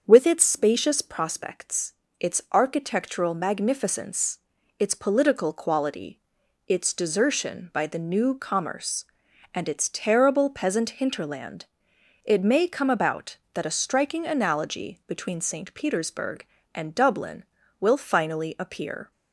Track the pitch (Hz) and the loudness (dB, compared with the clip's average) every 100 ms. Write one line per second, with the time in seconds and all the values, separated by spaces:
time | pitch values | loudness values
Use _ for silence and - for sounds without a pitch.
0 | - 233 330 330 - - 214 240 302 294 | 10 10 10 4 2 4 2 2 2 -2
1 | - - 160 - - - - - - _ | -4 -6 -6 -6 -10 -14 -8 -6 -6 _
2 | _ _ 175 - - 185 262 285 277 196 | _ _ -4 -4 2 2 2 -2 -2 -4
3 | - - 175 165 185 202 208 277 196 - | -4 -2 -2 0 -2 0 0 0 -2 -4
4 | - - - - _ _ _ _ 101 - | -6 -4 -4 -6 _ _ _ _ -2 -2
5 | 214 208 294 285 165 156 - 156 147 110 | 0 2 2 2 -4 -4 -2 0 0 -6
6 | 92 - _ _ _ _ _ 185 - - | -14 -16 _ _ _ _ _ 0 0 -2
7 | 170 175 196 - - - 175 147 156 165 | -2 2 2 0 -6 -10 -6 -4 -4 -4
8 | 165 190 254 269 - 196 156 - - - | -2 0 0 -2 -2 -2 -2 -8 -8 -8
9 | - _ _ _ _ 185 165 - - - | -10 _ _ _ _ -6 -4 -4 -6 -4
10 | 220 233 269 269 277 277 185 208 226 - | 2 6 6 4 0 0 0 0 -2 -2
11 | 262 - 151 139 107 170 - _ _ _ | -4 -2 -6 -8 -10 -14 -18 _ _ _
12 | _ _ - 208 196 277 349 - 269 240 | _ _ 0 2 4 4 2 0 0 2
13 | 160 - - - _ - 156 - - 262 | 0 0 -10 -18 _ -6 -4 -4 0 0
14 | 285 330 339 294 190 151 156 - - 175 | 0 -4 -2 0 0 -2 -4 -8 -10 -14
15 | _ - - 170 - 160 - - 302 196 | _ -8 -8 -6 -6 -6 -12 -6 -2 -2
16 | 160 - - - - _ _ - 156 160 | -4 -6 -8 -10 -18 _ _ -10 -6 2
17 | 262 185 127 80 - _ _ _ 196 277 | 2 2 -8 -12 -20 _ _ _ 2 2
18 | - 180 160 156 160 - - - 147 - | 2 0 0 -4 -6 -8 -10 -8 -8 -8
19 | - _ _ | -14 _ _